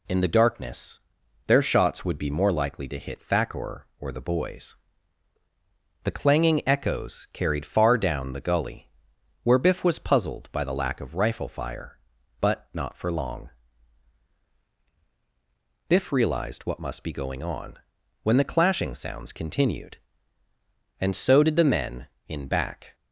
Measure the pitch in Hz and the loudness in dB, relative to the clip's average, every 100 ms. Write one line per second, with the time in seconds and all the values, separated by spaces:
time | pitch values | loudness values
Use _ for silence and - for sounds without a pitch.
0 | - 92 90 107 117 - 62 - - - | 0 0 4 6 4 2 -8 -6 -6 -8
1 | _ _ _ _ - 123 135 113 90 - | _ _ _ _ 2 4 6 4 4 0
2 | 87 76 73 76 98 82 71 - 67 71 | -4 -2 -2 2 2 2 -2 -4 -8 -8
3 | - 64 - 104 113 69 55 53 _ _ | -8 -10 -2 0 0 -6 -8 -10 _ _
4 | 71 64 65 85 57 50 - - _ _ | -8 -6 -4 -2 -4 -8 -14 -14 _ _
5 | _ _ _ _ _ _ _ _ _ _ | _ _ _ _ _ _ _ _ _ _
6 | - - 143 147 165 156 - 139 - 65 | -6 0 2 4 4 2 0 -2 -2 -4
7 | 57 - - - 85 73 - - 110 120 | -6 -10 -12 -4 -2 -2 0 2 4 4
8 | 95 73 67 67 85 87 60 57 _ _ | 0 -2 -4 -6 -2 0 -2 -10 _ _
9 | _ _ _ _ 120 127 170 180 180 151 | _ _ _ _ 2 4 4 2 0 -2
10 | - 135 90 57 - 73 67 67 65 - | 2 2 2 -8 -8 -4 -2 -2 -4 -4
11 | 67 82 110 - 62 - 60 57 - _ | -8 -2 -2 -2 -8 -6 -8 -8 -12 _
12 | _ _ _ _ 101 107 _ 82 69 - | _ _ _ _ 0 0 _ -6 -6 -4
13 | 90 82 64 57 55 _ _ _ _ _ | -4 -2 -4 -6 -12 _ _ _ _ _
14 | _ _ _ _ _ _ _ _ _ _ | _ _ _ _ _ _ _ _ _ _
15 | _ _ _ _ _ _ _ _ _ 180 | _ _ _ _ _ _ _ _ _ 0
16 | - 135 101 62 55 - - - 76 - | 2 2 2 0 -4 -6 -6 -4 -6 -6
17 | 82 73 67 67 82 64 50 - _ _ | -6 -6 -6 -4 -6 -6 -8 -16 _ _
18 | _ _ 107 123 139 - 180 185 73 - | _ _ 2 2 2 2 2 2 -4 -4
19 | - - 58 - 80 - 135 65 87 - | -8 -8 -10 -6 -4 0 0 0 -8 -20
20 | _ _ _ _ _ _ _ _ _ _ | _ _ _ _ _ _ _ _ _ _
21 | 95 95 - 135 151 156 156 82 60 62 | -2 0 4 6 6 4 2 2 -2 -8
22 | - _ - 76 69 90 57 50 - _ | -14 _ -10 -8 -2 -2 -2 -8 -20 _
23 | _ | _